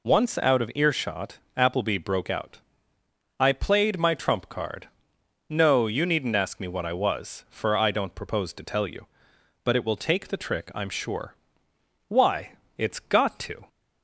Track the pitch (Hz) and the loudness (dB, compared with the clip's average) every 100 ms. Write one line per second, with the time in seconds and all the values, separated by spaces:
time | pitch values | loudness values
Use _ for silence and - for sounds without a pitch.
0 | 110 165 247 - 131 131 104 143 151 - | 4 4 4 0 2 2 2 2 2 2
1 | - 80 98 - _ - 131 135 107 98 | -4 -6 -8 -10 _ 0 2 2 -2 -2
2 | 82 95 90 90 - - _ _ _ _ | 0 -2 -2 -6 -6 -18 _ _ _ _
3 | _ _ _ _ 135 135 - 202 214 170 | _ _ _ _ 2 2 2 2 2 2
4 | 165 165 - 101 - - 82 - - _ | 0 2 0 0 -2 -8 -8 -8 -14 _
5 | _ _ _ _ _ 156 160 135 113 113 | _ _ _ _ _ 2 4 4 2 -2
6 | 175 160 131 107 95 - 92 90 85 87 | 0 0 0 0 0 -4 -6 -4 -4 0
7 | 101 67 - - _ - 107 104 107 104 | 0 -2 -6 -14 _ -4 0 2 2 0
8 | 95 - 107 107 90 - - 107 98 - | -6 -8 -4 -2 -2 -8 -6 -4 -4 -8
9 | - _ _ _ _ _ - 120 110 107 | -16 _ _ _ _ _ 0 0 0 -4
10 | - 185 - 190 - 82 - 104 98 - | 0 -2 -2 -8 -4 -4 -4 -8 -6 -6
11 | - 98 - _ _ _ _ _ _ _ | -6 -6 -8 _ _ _ _ _ _ _
12 | _ 226 202 82 - - _ - 110 - | _ 4 4 2 -8 -20 _ -6 -4 -4
13 | _ 202 247 - - - - _ _ _ | _ 2 2 -4 -12 -12 -16 _ _ _